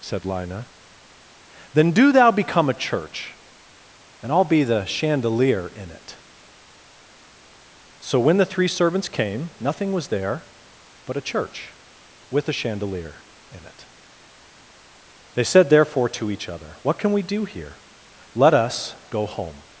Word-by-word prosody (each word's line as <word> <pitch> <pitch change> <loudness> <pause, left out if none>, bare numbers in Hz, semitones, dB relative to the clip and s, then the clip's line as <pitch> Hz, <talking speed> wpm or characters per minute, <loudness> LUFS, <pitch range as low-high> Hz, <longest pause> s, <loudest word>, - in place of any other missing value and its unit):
Said - - -7
Lina, 95 +3 -7 1.1
"Then 155 +2 +5
do 255 - +7
thou 250 -4 +8
become 180 -7 +1
a 130 - +1
church, - - -6 0.9
and - - -8
I'll 185 +4 +4
be 160 -4 +3
the 115 -5 0
chandelier 120 - 0
in 95 -1 -16
it." 80 - -17 1.8
So 130 - -1
when 155 +9 +4
the 195 - +5
three 185 0 0
servants 180 +1 0
came, 110 - -4
nothing 160 - -3
was 175 -6 -3
there 95 0 -4 0.6
but - - -7
a - - -4
church, - - -6 0.6
with 145 +4 -1
a - - -1
chandelier 100 - -6 0.3
in - - -19
it. - - -21 1.5
They 120 - +1
said 185 +9 +6
therefore 150 -5 +4
to 110 -2 -5
each 100 -1 -8
other, 85 -1 -14
"What 150 +4 -1
can 205 0 0
we 205 - +1
do 205 +3 -4
here, 75 - -14 0.6
let - - +6
us - - -1 0.2
go 105 -1 -3
home." 80 -8 -10
135 Hz, 140 wpm, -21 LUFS, -, 1.8 s, thou